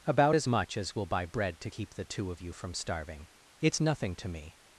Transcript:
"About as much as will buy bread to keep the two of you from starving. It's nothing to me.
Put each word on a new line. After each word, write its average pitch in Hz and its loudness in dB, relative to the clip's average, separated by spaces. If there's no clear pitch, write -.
"About 147 6
as 156 4
much 113 2
as 98 -4
will 101 -2
buy 90 0
bread 90 -2
to 107 -8
keep - -8
the 98 -6
two 92 -4
of 87 -10
you 87 -8
from 90 -10
starving. 80 -6
It's 160 2
nothing 139 0
to - -8
me. 80 -10